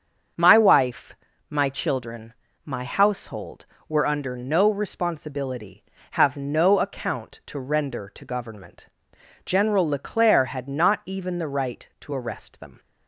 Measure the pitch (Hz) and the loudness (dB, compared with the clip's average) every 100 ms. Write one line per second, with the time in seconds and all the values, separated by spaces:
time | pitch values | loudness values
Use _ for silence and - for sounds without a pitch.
0 | _ _ _ - 170 220 214 147 127 - | _ _ _ 2 6 8 8 6 4 -4
1 | - - _ _ _ 151 139 135 160 131 | -18 -20 _ _ _ 0 0 0 -2 -2
2 | 120 117 113 _ _ _ - 127 127 - | -4 -10 -14 _ _ _ -8 -6 -4 2
3 | 208 202 - 107 87 - - _ _ 156 | 2 2 -6 -6 -8 -12 -20 _ _ 0
4 | 139 147 135 127 123 160 208 202 202 - | 2 0 -4 -6 -2 2 2 2 -4 -2
5 | 175 160 151 139 135 127 98 - _ _ | -4 -4 -6 -4 -4 -6 -10 -16 _ _
6 | _ - 143 139 139 156 180 202 190 - | _ 2 2 2 -2 2 4 4 0 -4
7 | 190 131 107 - - 139 131 151 143 120 | -6 -6 -8 -14 -10 -8 -2 -2 -2 -6
8 | 98 - 127 123 120 107 90 - - _ | -8 -14 -6 -6 -6 -12 -14 -18 -20 _
9 | _ _ - _ - 185 214 208 160 143 | _ _ -20 _ -2 2 2 2 2 -2
10 | - 220 226 160 127 135 131 143 175 208 | -4 2 4 4 2 -4 -6 0 2 2
11 | - 190 180 175 156 139 131 - - _ | -4 -6 -4 -4 -2 -2 -2 -6 -16 _
12 | - 139 120 98 - - 71 64 _ _ | -6 -6 -4 -6 -10 -10 -18 -18 _ _